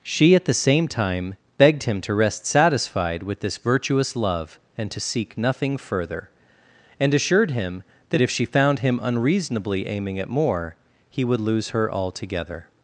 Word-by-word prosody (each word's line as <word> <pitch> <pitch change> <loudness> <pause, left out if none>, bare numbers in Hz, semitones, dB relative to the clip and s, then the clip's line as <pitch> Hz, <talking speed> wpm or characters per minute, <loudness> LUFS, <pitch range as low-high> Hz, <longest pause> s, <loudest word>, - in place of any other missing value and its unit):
She 160 +3 +6
at 180 -1 +5
the 135 - +2
same 140 +6 +3
time 95 -6 -3 0.2
begged 145 0 +7
him 105 -5 -2
to 95 - -4
rest 110 0 0
satisfied 105 - +2
with 100 +2 -7
this 105 -3 -4
virtuous 135 +2 0
love 90 -9 -3 0.2
and - - -5
to - - -9
seek 110 -4 -4
nothing 130 +4 -1
further, 95 - -6 0.7
and 140 +1 +2
assured 175 - +4
him 95 -7 -5 0.2
that - - +1
if 125 - +3
she 120 - 0
found 140 +2 +3
him 125 -3 0
unreasonably 120 - -1
aiming 100 -3 -5
at 95 - -6
more, 90 - -1 0.3
he 135 -2 -3
would 125 -1 0
lose 110 0 -1
her 110 -1 -1
altogether. 95 -1 -6
115 Hz, 170 wpm, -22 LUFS, 95-140 Hz, 0.7 s, begged